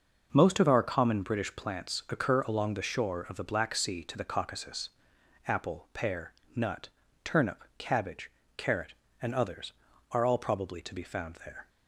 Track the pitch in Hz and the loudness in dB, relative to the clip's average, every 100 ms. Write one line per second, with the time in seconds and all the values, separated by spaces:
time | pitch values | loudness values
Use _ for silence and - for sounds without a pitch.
0 | _ _ _ 135 185 190 151 123 - - | _ _ _ 6 8 8 6 6 6 2
1 | 117 107 92 104 95 - 107 90 - - | 4 2 0 -2 -2 -6 -6 -6 -6 -8
2 | - 123 - 131 123 110 107 98 - - | -6 -4 2 2 2 0 0 -2 -2 -2
3 | 104 87 - 95 92 107 110 - - 87 | 0 -2 -6 -10 -2 0 0 0 -2 -4
4 | - 101 - - 90 95 - - - _ | -8 -10 -2 -2 -2 -8 -10 -10 -10 _
5 | _ _ _ _ - 104 - 78 - - | _ _ _ _ -4 -2 -2 -8 -10 -4
6 | 110 87 82 _ _ - 113 - - _ | -2 -2 -8 _ _ -2 -2 -4 -12 _
7 | _ _ - 165 113 - - _ - 123 | _ _ 0 2 2 -2 -16 _ 0 0
8 | 95 - - _ _ - - 98 - - | 0 -10 -16 _ _ -6 -2 -2 -2 -16
9 | _ _ 120 127 117 - - _ _ _ | _ _ -4 0 -2 -4 -14 _ _ _
10 | _ 120 120 123 - 101 92 87 - 92 | _ 2 4 2 0 -2 -2 -6 -8 -10
11 | 87 95 82 85 - - - _ | -6 -6 -8 -12 -14 -14 -18 _